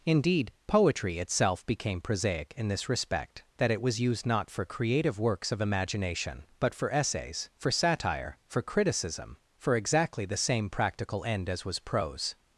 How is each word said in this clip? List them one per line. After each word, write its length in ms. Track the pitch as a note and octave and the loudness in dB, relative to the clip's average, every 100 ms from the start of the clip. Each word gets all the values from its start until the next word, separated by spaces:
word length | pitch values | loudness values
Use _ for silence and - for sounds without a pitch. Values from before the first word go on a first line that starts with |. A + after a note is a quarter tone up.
Indeed, 460 | - D#3+ D#3+ F3+ A2 _ | 4 4 4 2 0 _
poetry 540 | - G#3+ F#3 - G2 E2+ | 2 6 6 4 -2 -2
itself 460 | F2+ - G#2 F2+ | -2 2 2 2
became 360 | - A2+ A2 F2+ | -2 -2 -2 -4
prosaic 520 | - G2+ G#2+ E2 - - | -2 0 0 -2 -6 -4
in 100 | A2 | -2
this 220 | G2 - | -2 -2
respect, 540 | B2 - E2 - - _ - | -2 -2 -4 -4 -14 _ 0
that 140 | A#2+ | 0
it 100 | G#2+ | 2
was 180 | B2+ A2+ | 0 2
used 260 | B2 A2+ | 0 0
not 240 | A#2+ A2 F#2+ | 0 0 0
for 160 | - | -4
creative 540 | F#2 - A#2 C3 D#3+ G2+ | -6 -2 0 2 2 2
works 320 | A2+ F#2+ - | 0 0 -2
of 100 | G#2+ | 0
imagination, 800 | G#2 G2 F#2+ G#2 F#2 E2+ E2 C2 - - | 0 2 0 -2 -2 -2 -6 -8 -16 -2
but 140 | B2+ | -2
for 180 | - B2 | 0 0
essays, 580 | C#3+ C#3 - B2 - - _ | 0 0 -2 -6 -10 -10 _
for 140 | C#3+ | -2
satire, 640 | - E3+ D#3+ - C#2+ C2 - _ | 2 2 2 0 -2 -6 -14 _
for 160 | B2+ | -4
criticism, 760 | - - F#3+ - F2 - - - _ _ | 0 0 2 0 -4 -8 -12 -16 _ _
for 180 | - | 0
exactly 500 | A#2+ G2+ D#3 E3 - | 0 2 2 2 -4
the 120 | F#2+ G2+ | -4 -2
same 320 | - A#2+ G2+ | 0 0 0
practical 560 | - G#2 - A#2 G#2 | 0 -2 -2 -6 -4
end 240 | A#2 G#2 F2+ | -2 -2 -2
as 160 | F2+ | -4
was 160 | G2 F2 | -4 -8
prose. 540 | - A2+ D#2 F2+ - - _ | -4 -2 -2 -4 -8 -8 _